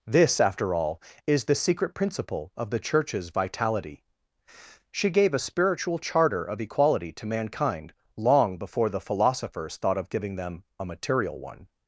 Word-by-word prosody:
This, -, -, +5 dB
after 90 Hz, -, +2 dB
all, 85 Hz, -, -2 dB, 0.3 s
is 145 Hz, -5 st, +3 dB
the 145 Hz, -, +4 dB
secret 180 Hz, +5 st, +1 dB
principle 190 Hz, -, -4 dB
of 120 Hz, -2 st, -5 dB
the 115 Hz, -, -1 dB
Church's 155 Hz, -, -1 dB
vitality. 95 Hz, -3 st, -2 dB, 0.9 s
She 200 Hz, -, +1 dB
gave 200 Hz, +1 st, +4 dB
a 135 Hz, -, +2 dB
spiritual 175 Hz, +4 st, 0 dB
charter 165 Hz, -1 st, +2 dB
of 105 Hz, -, -7 dB
equality 110 Hz, -, +2 dB
to 110 Hz, -, -12 dB
mankind 105 Hz, -7 st, -3 dB, 0.2 s
long 110 Hz, -5 st, +4 dB
before -, -, -1 dB
the -, -, -4 dB
philosophers -, -, -1 dB
thought 95 Hz, 0 st, 0 dB
of 95 Hz, -, -6 dB
giving 100 Hz, -3 st, -4 dB
them 90 Hz, 0 st, -8 dB
a 95 Hz, -, -6 dB
material 85 Hz, -2 st, -2 dB
one. -, -, -14 dB
110 Hz, 155 wpm, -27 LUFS, 95-155 Hz, 0.9 s, This